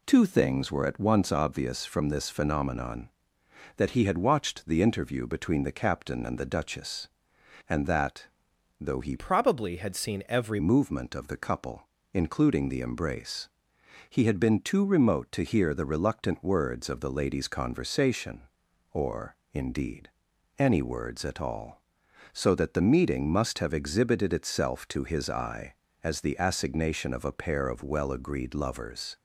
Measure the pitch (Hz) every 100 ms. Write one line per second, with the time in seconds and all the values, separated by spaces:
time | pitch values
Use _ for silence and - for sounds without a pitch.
0 | - 262 196 - - 135 135 71 69 -
1 | 104 107 92 76 73 - 64 - - -
2 | 73 73 - - 76 76 69 60 62 60
3 | 58 _ _ _ _ - - - 98 127
4 | 101 85 107 147 - - - 80 110 107
5 | 69 67 60 - - 76 69 - 110 87
6 | - 62 58 62 67 82 - - - -
7 | - _ _ _ _ - _ 80 73 80
8 | 69 - - _ _ _ _ _ 73 65
9 | 65 64 - 190 254 147 98 87 95 92
10 | - 101 - 120 110 104 85 131 135 67
11 | 60 69 - 71 - 98 62 58 _ _
12 | _ 98 80 - 151 82 69 65 62 60
13 | 80 58 55 - - _ _ _ _ -
14 | - - 113 98 113 104 - 196 202 185
15 | 117 76 58 - 85 113 85 71 71 78
16 | 104 - - 82 90 95 65 60 - 64
17 | 69 67 69 67 67 - 64 62 64 -
18 | 135 - - - - _ _ _ _ 85
19 | 67 55 55 _ _ 76 65 67 64 -
20 | - _ _ _ _ - 139 90 60 60
21 | 58 60 73 64 67 53 55 - _ _
22 | _ _ - - 107 90 80 - 92 165
23 | 151 65 71 92 117 - 80 78 71 90
24 | 120 110 98 82 - - 69 64 - -
25 | 65 80 - 58 58 57 50 _ _ _
26 | 82 76 78 67 90 - 73 73 80 78
27 | 69 62 71 - - 73 65 60 69 76
28 | 69 65 65 69 64 73 67 - 57 58
29 | - -